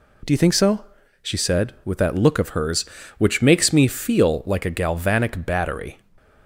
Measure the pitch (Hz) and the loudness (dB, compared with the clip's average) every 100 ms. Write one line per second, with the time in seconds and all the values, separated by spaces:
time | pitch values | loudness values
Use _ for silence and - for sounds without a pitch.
0 | _ _ - 143 175 - 196 214 - _ | _ _ -2 2 2 4 2 0 -8 _
1 | _ _ - 92 - 90 117 - 92 92 | _ _ -8 -6 -2 -2 -2 -6 -8 -2
2 | 90 90 127 - 92 87 78 85 - - | -2 2 2 2 -4 -4 -4 -4 -6 -16
3 | - - 104 - 123 180 - 156 127 - | -20 0 0 4 4 4 4 2 2 0
4 | - 226 90 78 - 95 95 82 85 85 | -2 2 2 0 -2 -4 -2 -4 -4 -2
5 | 92 110 117 90 82 90 85 71 - - | 0 0 -2 -6 -4 -2 -2 -6 -10 -16
6 | _ _ _ _ | _ _ _ _